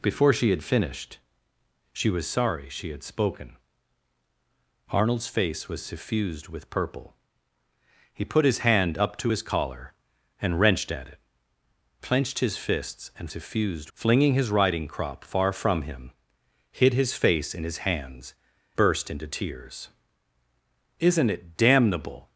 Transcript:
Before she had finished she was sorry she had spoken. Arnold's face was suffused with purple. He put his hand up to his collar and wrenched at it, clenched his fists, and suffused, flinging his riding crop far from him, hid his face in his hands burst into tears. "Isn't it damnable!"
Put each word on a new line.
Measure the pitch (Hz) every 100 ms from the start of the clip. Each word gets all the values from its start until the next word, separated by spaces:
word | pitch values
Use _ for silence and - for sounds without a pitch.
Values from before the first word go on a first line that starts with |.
Before | 110 - 143
she | 127 117
had | 85
finished | - 123 78 - - - _ _ _ _ _ _ _
she | - 110
was | 90
sorry | 80 - 117 78 69
she | - 87
had | 71
spoken. | - - 104 - 62 - _ _ _ _ _ _ _ _ _ _ _ _ _
Arnold's | 98 110 120 -
face | - 90 - -
was | 82
suffused | - 82 - 107 101 78 80
with | 80 -
purple. | 98 85 65 - _ _ _ _ _ _ _ _ _ _
He | -
put | 101 156
his | 143 113
hand | 117 107 90 78
up | 101 -
to | 120
his | 110
collar | - 87 69 64 64 _ _ _ _ _
and | 98 85
wrenched | 107 92 -
at | 71 69
it, | - _ _ _ _ _ _ _ _
clenched | - 131 135 -
his | 117 -
fists, | - 82 - - - -
and | 87
suffused, | 85 - 113 104 80 76
flinging | - 113 123 147
his | 131 120
riding | 104 95 85 78
crop | - 76 67
far | - 95 95
from | 95 110 87
him, | 69 67 64 _ _ _ _ _ _
hid | - 127
his | 120 131
face | - 104 82 73
in | 87
his | 82 82
hands | 98 80 67 64 - _ _ _ _
burst | - 101 80 -
into | 78 78
tears. | - 87 64 60 - - _ _ _ _ _ _ _ _ _ _ _
"Isn't | 175 170 120
it | 95 82 -
damnable!" | 117 135 113 85 71 62 -